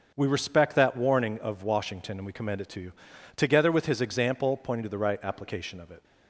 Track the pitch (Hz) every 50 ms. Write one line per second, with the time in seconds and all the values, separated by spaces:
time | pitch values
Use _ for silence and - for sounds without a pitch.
0 | _ _ _ - 143 139 143 135 - - - 156 147 - - 147 135 127 - 117
1 | 120 135 135 127 120 110 107 110 - 110 104 92 98 107 107 104 101 - 104 90
2 | - - 104 95 98 98 - - 113 104 101 98 98 - - 101 90 90 - -
3 | - - - - - - - - 151 131 139 151 151 170 165 160 - 160 139 104
4 | 123 110 - 127 120 123 131 - 139 131 135 135 - - 123 117 110 104 101 101
5 | 104 104 101 - - 98 - - 98 - - 90 87 - - 90 85 80 87 -
6 | _ _ _ _ _